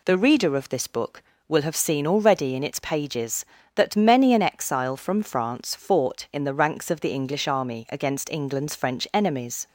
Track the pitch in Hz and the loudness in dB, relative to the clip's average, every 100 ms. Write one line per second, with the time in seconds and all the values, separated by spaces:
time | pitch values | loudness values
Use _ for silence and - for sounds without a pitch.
0 | - 185 254 302 175 139 - 131 - 117 | 2 4 4 4 4 0 -4 -6 -4 -4
1 | 113 - _ _ _ 151 151 - - 147 | -6 -8 _ _ _ 0 0 -4 -2 0
2 | 147 208 214 185 139 131 143 - - 156 | 2 4 4 4 0 -4 -4 -6 -4 -4
3 | 143 120 117 - - _ _ - - 208 | -4 -6 -4 -6 -8 _ _ 0 2 4
4 | 214 254 262 233 180 - - 135 127 135 | 6 6 6 4 2 -2 -4 -2 -2 -4
5 | - 202 208 131 117 123 - - - 185 | -4 -4 -2 -4 -4 -6 -8 -10 2 2
6 | 127 - - 143 139 139 151 - - 165 | 2 -4 -10 -4 -4 2 0 0 -4 -4
7 | - 135 131 143 - 135 127 117 113 143 | -2 -4 -4 -4 -2 -2 -4 -8 -10 -4
8 | 143 139 - 160 139 139 147 - 131 127 | -2 -2 -4 -6 -4 -4 -4 -4 -4 -4
9 | - 208 196 135 120 - - | -2 0 0 -2 -6 -10 -10